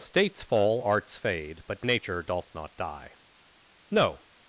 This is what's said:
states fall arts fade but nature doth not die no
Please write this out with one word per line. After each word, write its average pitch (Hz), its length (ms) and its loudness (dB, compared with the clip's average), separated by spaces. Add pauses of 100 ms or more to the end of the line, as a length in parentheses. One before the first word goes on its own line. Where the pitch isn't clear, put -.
states - 400 0
fall 110 420 4
arts 104 360 0
fade 80 480 -4
but - 180 -6
nature 110 380 -2
doth 90 320 -4
not 78 240 -12
die 76 380 -8 (720)
no 127 300 2 (300)